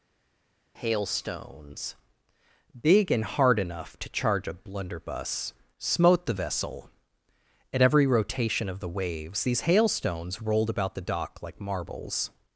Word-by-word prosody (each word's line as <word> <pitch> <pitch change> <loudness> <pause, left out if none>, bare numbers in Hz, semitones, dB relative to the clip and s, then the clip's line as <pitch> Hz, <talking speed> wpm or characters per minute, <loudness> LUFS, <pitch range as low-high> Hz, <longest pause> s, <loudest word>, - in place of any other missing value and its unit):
Hailstones, 100 -8 -4 0.8
big 185 - +6
and 110 - +2
hard 125 -1 +4
enough 85 -4 -5
to - - -7
charge - - 0
a - - -3
blunderbuss, 95 -3 -6 0.2
smote 175 0 +5
the 120 - 0
vessel; 90 -7 -3 0.8
at 130 - +1
every 140 +2 +7
rotation 115 -2 +1
of 95 +1 -6
the 90 - -5
waves 85 -1 -3
these 120 -2 +1
hailstones 115 - +2
rolled 110 0 +1
about 95 -3 -1
the 95 - -6
dock - - -4
like - - -11
marbles. 100 -4 -4
105 Hz, 125 wpm, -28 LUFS, 90-130 Hz, 0.8 s, every